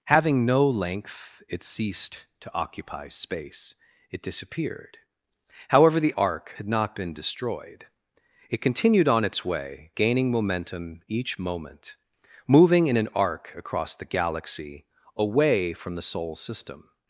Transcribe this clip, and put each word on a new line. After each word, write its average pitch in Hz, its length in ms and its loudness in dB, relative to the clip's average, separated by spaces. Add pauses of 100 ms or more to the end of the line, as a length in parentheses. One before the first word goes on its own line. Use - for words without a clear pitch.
Having 147 400 4
no 131 220 4
length, 101 800 -4
it - 160 -4
ceased - 640 -2 (160)
to - 120 -16
occupy 78 540 -6
space. - 680 -6 (340)
It - 120 -10
disappeared. - 760 -6 (720)
However, 156 300 8
the 156 160 0
arc 90 400 -2
had 101 140 -10
not 110 280 0
been 87 180 -6
destroyed. 80 720 -8 (640)
It - 120 -4
continued 180 460 4
on 113 160 4
its - 200 -2
way, 73 520 -6
gaining 123 360 2
momentum 90 760 -4
each 117 300 -6
moment, 87 580 -8 (520)
moving 170 400 8
in 120 80 2
an 110 180 2
arc 92 420 -2
across 85 400 -6
the - 100 -14
galaxy, 80 800 -6 (300)
away 107 580 2
from 87 220 -10
the 87 60 -6
Sol 82 340 -4
system. - 540 -8 (200)